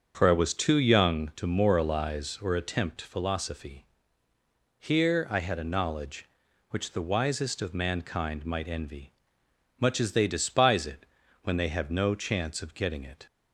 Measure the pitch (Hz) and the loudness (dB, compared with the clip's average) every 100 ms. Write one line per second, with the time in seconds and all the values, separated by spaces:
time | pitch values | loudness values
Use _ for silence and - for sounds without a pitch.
0 | _ - 95 85 82 - - 151 123 113 | _ 4 6 6 2 0 2 4 6 6
1 | 90 80 78 - 90 90 104 87 78 78 | 6 2 -4 -6 -2 2 4 4 2 0
2 | 76 76 71 - 101 87 - - 90 - | -2 -4 -8 -8 -2 -2 -2 -4 -4 -6
3 | - 92 92 95 - 78 92 69 _ _ | -10 -6 -4 -4 -6 -10 -14 -18 _ _
4 | _ _ _ _ _ _ _ _ - 156 | _ _ _ _ _ _ _ _ 0 2
5 | 165 170 151 101 85 85 80 95 87 78 | 2 0 0 -2 -2 -4 -2 0 0 -4
6 | 73 - - _ _ _ _ 104 - 101 | -8 -12 -20 _ _ _ _ -8 -6 -6
7 | 85 104 139 135 135 - 92 90 90 90 | -2 0 0 -2 -4 -4 -4 -2 0 -2
8 | - 95 80 76 78 82 82 82 76 71 | -4 -4 -4 -4 -4 -4 -4 -6 -6 -10
9 | 69 _ _ _ _ _ _ _ 123 - | -16 _ _ _ _ _ _ _ 0 2
10 | 110 117 104 87 - - 127 101 73 71 | 0 2 2 0 0 4 4 4 -2 -12
11 | - _ _ _ - 87 85 85 76 87 | -20 _ _ _ -2 0 0 -2 -2 0
12 | 101 101 - 98 80 - 80 - 92 76 | 0 -2 -2 -2 -2 -6 -12 -4 -4 -4
13 | 67 69 - _ _ | -12 -16 -20 _ _